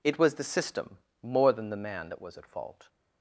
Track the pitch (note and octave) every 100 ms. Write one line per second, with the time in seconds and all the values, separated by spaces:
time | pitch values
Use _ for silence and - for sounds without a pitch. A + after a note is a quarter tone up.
0 | D3 D3 D#3+ D3+ C#3 - D#3 - - G2
1 | _ _ A#2+ B2+ C3+ A2 G#2+ G2+ G#2 F#2+
2 | E2 E2+ F2+ D#2 C#2 - - - - _
3 | _ _